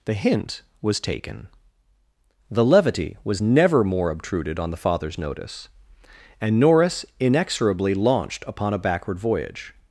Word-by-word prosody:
The 110 - -2
hint 100 - -2 0.2
was 105 -1 -1
taken; - - -8 1.0
the 115 +2 +2
levity 135 - +3
was 105 0 -3
never 130 - +5
more 90 -3 -1
obtruded 80 0 -6
on 85 0 -4
the 85 - -8
father's 85 -3 -3
notice, - - -9 0.7
and 110 +1 +1
Norris 165 +4 +5
inexorably 115 - +1
launched 115 +1 0
upon 105 0 -4
a 100 - -2
backward 90 +1 -3
voyage. 115 +2 -4
105 Hz, 135 wpm, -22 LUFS, 90-125 Hz, 1.0 s, never